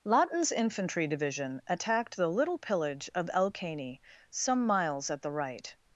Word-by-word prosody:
Lawton's 330 +8 +4
infantry 200 -7 0
division 140 -3 -2
attacked 225 +6 0
the 180 -3 +2
little 290 - +1
pillage 155 - -2
of 180 -1 -1
El 190 +2 +4
Caney, 150 -9 -7 0.3
some 255 -2 +2
miles 160 -10 +2
at 145 -2 -4
the 150 - -4
right. 140 -4 -5
175 Hz, 150 wpm, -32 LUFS, 145-225 Hz, 0.3 s, Lawton's